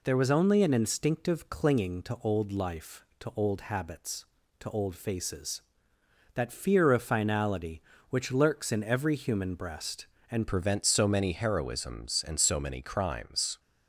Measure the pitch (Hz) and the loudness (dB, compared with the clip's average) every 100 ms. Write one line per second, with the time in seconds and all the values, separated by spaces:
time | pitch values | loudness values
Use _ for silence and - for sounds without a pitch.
0 | - 131 131 151 196 208 185 123 110 - | 2 2 4 4 6 4 4 4 2 0
1 | 151 156 - 160 - - 156 135 92 90 | 0 0 -2 -4 -6 0 2 2 0 -6
2 | - 120 110 107 104 98 92 80 - - | -8 -4 0 0 0 -2 -2 -6 -12 -20
3 | _ _ 120 - 104 98 - 104 85 80 | _ _ -10 -2 0 -2 -4 -6 -6 -12
4 | - - - _ _ _ 104 107 98 90 | -10 -12 -14 _ _ _ -6 -4 -4 -4
5 | - 92 - 76 - - _ _ _ _ | -6 -4 -6 -8 -10 -10 _ _ _ _
6 | _ _ _ - 120 - 190 196 156 120 | _ _ _ -6 -6 -4 2 6 8 6
7 | - 113 107 107 104 95 82 80 _ - | 4 0 2 2 0 -2 -6 -12 _ -20
8 | _ 127 - 127 151 - - 110 107 127 | _ -4 -2 2 2 2 -4 -4 0 0
9 | 156 147 - 104 92 87 90 78 - - | 0 -2 -2 -2 -2 -6 -8 -8 -10 -10
10 | - _ _ 117 110 95 98 95 - - | -16 _ _ -4 0 0 0 0 2 4
11 | 104 101 95 85 113 95 65 58 64 57 | 4 4 2 0 0 0 -2 -6 -8 -10
12 | 57 - 76 78 - 76 71 65 - - | -4 -4 -4 0 2 0 -4 -8 -6 -2
13 | 92 62 - - - - _ _ | -2 -4 -6 -6 -6 -8 _ _